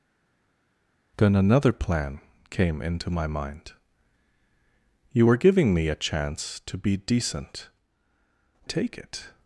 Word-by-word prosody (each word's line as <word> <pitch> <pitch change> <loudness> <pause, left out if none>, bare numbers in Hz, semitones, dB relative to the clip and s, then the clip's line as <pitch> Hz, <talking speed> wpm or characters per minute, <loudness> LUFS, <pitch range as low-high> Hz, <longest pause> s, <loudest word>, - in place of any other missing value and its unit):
Then 100 -2 +5
another 115 +7 +5
plan 75 -5 -5 0.3
came 80 -5 -1
into 85 +3 -5
my 85 -3 -3
mind. 75 0 -9 1.4
You 115 0 +5
were 120 +1 +6
giving 185 - +5
me 80 -2 0
a 75 - -2
chance 75 0 -5
to - - -9
be 100 +1 -1
decent 110 - -4 0.9
take - - -5
it? - - -13
85 Hz, 115 wpm, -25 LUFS, 75-115 Hz, 1.4 s, were